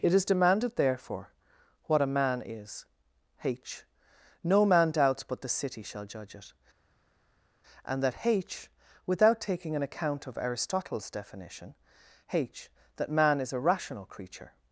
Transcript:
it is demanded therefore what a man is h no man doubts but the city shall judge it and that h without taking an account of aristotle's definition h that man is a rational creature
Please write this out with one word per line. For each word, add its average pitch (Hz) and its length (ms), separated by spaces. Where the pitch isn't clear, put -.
it 135 140
is 190 100
demanded 196 520
therefore 123 540
what 151 180
a 139 60
man 135 340
is 107 460
h - 400
no 196 220
man 170 240
doubts 139 320
but - 200
the - 80
city - 340
shall 104 220
judge 107 280
it - 200
and 135 200
that - 200
h - 460
without 214 340
taking 170 340
an 147 60
account 147 460
of 123 100
aristotle's 123 720
definition 98 640
h - 380
that - 120
man 151 320
is 127 100
a 131 80
rational 135 460
creature - 480